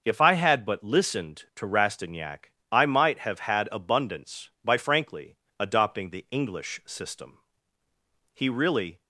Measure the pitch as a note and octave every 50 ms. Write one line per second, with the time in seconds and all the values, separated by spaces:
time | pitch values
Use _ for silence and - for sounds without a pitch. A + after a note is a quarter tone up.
0 | _ A#2 A2 - D3+ E3+ F#3 E3+ E3+ D#3+ D3 B2 G#2 G2+ G2+ - - G#2 B2+ F3+
1 | - - - G#2 E2+ D#2 D2+ - - _ _ - - G2 G2+ G#2 G#2 G#2 - -
2 | F#2+ E2 E2+ E2 D#2 D2 D2 - - _ _ _ _ _ A2 A#2+ D3 C#3+ C3+ C3+
3 | D#3 D#3+ C3 - - A2+ G2 - - - G#2 G#2 G#2 - - G2+ F2 F2+ A2+ C3+
4 | C#3 G#2 F2+ D2+ - - - - - _ _ _ _ A#2 B2 A#2+ - C#3+ C#3+ D#3
5 | D3 - - D#2 C#2+ - _ _ _ _ _ _ G2+ G2 A2 A2 G#2+ G#2 - G#2+
6 | F#2+ F2+ E2 F#2 - _ B2+ C#3 C#3+ A2 F2+ D#2 C#2 - - - _ - - -
7 | E2 - - - B1+ B1+ B1 _ _ _ _ _ _ _ _ _ _ _ _ _
8 | _ _ _ _ _ _ _ _ C3 C3 A#2+ B2 D3 F3+ D#3+ A2+ F#2+ E2+ E2+ _
9 | _